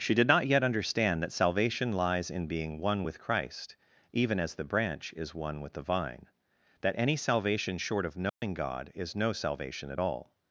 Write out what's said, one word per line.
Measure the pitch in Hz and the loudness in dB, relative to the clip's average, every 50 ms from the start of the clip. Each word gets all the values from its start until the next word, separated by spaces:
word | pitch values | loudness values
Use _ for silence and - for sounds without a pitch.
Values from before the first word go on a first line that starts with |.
She | - - 110 | 2 4 4
did | 113 120 | 6 8
not | 127 151 175 135 | 6 6 4 6
yet | 135 139 135 131 | 4 4 4 4
understand | 127 113 107 98 - - 113 113 101 87 80 | 4 2 0 -2 0 0 2 2 4 2 2
that | 82 85 | 0 -2
salvation | - - 92 87 87 98 110 120 - - 127 123 | 2 4 4 4 6 4 2 2 2 0 -2 0
lies | 104 92 90 90 90 90 87 - | 2 2 2 2 2 0 -2 -2
in | 76 90 85 | -4 -4 -4
being | 76 82 80 80 78 78 78 | -2 -2 -2 -2 -4 -6 -2
one | 85 101 104 101 92 | 0 0 0 0 0
with | 80 78 - | -4 -6 -6
Christ, | - - 117 101 69 62 - - - - - _ _ _ _ _ _ _ - | -4 -2 -2 -2 -2 -6 -10 -14 -14 -16 -18 _ _ _ _ _ _ _ 0
even | 120 123 110 107 92 | 0 2 2 2 2
as | 85 82 - | 0 -2 -2
the | - 78 | -6 -4
branch | 76 98 107 113 95 76 73 - - | 0 0 0 2 0 -2 -6 -8 -12
is | - - 82 76 - | -8 -8 -8 -6 -6
one | 82 78 76 76 73 | -6 -4 -4 -4 -6
with | 73 71 - | -8 -8 -10
the | 78 | -8
vine; | 73 - 90 92 82 64 60 - - _ _ _ _ _ _ _ _ _ _ _ | -2 -2 0 0 0 -4 -6 -12 -18 _ _ _ _ _ _ _ _ _ _ _
that | - 95 - | -2 -2 0
any | - 117 135 156 | 2 0 0 0
salvation | 143 - - 120 113 98 101 104 107 - - 92 | 0 0 2 2 2 2 2 0 0 0 -4 -4
short | 85 - - 110 101 90 | -4 -4 -2 -2 0 -2
of | 82 71 | -2 -4
knowing | 87 90 98 _ _ 120 101 87 | -2 -4 -4 _ _ -6 -6 -4
God | 82 76 67 64 64 69 - - | -4 -4 -4 -4 -6 -10 -10 -8
is | - 90 87 - | -8 -8 -6 -2
no | 104 107 113 101 | -2 0 0 -2
salvation | - - 78 73 69 73 65 67 - 73 69 | -2 -2 -4 -2 -4 -6 -8 -8 -8 -8 -6
at | 69 | -4
all. | 80 92 90 67 64 - _ _ _ _ _ | -2 0 0 -2 -4 -8 _ _ _ _ _